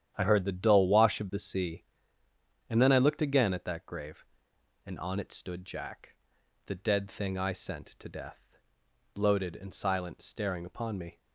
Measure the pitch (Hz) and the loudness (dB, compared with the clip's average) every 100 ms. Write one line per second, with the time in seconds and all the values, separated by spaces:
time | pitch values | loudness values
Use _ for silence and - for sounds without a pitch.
0 | _ - 101 107 95 92 110 101 92 104 | _ -4 2 2 2 0 6 6 8 6
1 | 110 - 101 98 - 95 90 82 _ _ | 6 2 -6 -6 -4 -4 -4 -6 _ _
2 | _ _ _ _ _ _ _ 113 135 131 | _ _ _ _ _ _ _ 2 6 6
3 | 135 - 147 135 107 92 - 82 - 82 | 4 2 0 2 2 0 -4 -8 -8 -10
4 | 76 - _ _ _ _ _ _ - 87 | -10 -14 _ _ _ _ _ _ -12 -6
5 | 90 95 - - - 90 92 78 71 - | -4 -4 -4 -8 -8 -8 -8 -8 -8 -12
6 | - _ _ _ _ _ - 95 - 101 | -20 _ _ _ _ _ -8 -4 2 0
7 | 101 - 98 95 95 92 - 80 80 - | 0 -6 -4 -2 -2 -4 -8 -8 -10 -14
8 | 87 80 69 - _ _ _ _ _ _ | -12 -10 -10 -14 _ _ _ _ _ _
9 | _ 101 104 101 92 82 98 - 101 95 | _ 0 2 2 0 -6 -10 -4 -2 0
10 | 90 - - - 104 87 87 - - 98 | -2 -10 -14 -4 -4 -2 -6 -6 -4 -4
11 | 82 - _ | -8 -12 _